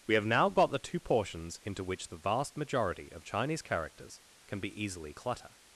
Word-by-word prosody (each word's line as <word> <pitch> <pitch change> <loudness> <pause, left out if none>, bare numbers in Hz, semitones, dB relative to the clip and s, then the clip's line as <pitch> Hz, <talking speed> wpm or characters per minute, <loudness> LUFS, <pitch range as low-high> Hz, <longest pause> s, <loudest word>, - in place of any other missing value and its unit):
We 110 - +6
have 110 -1 +5
now 120 - +7
got 195 -1 +6
the 140 - 0
two 175 - -4
portions 85 - 0
into 100 -2 -5
which 95 0 -4
the 90 - -12
vast 80 - 0
majority - - -1
of - - -14
Chinese 155 +5 -1
characters - - -4 0.3
can 100 - -6
be 105 +2 -5
easily 85 -7 -6
clutter. - - -6
105 Hz, 200 wpm, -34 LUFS, 90-130 Hz, 0.3 s, now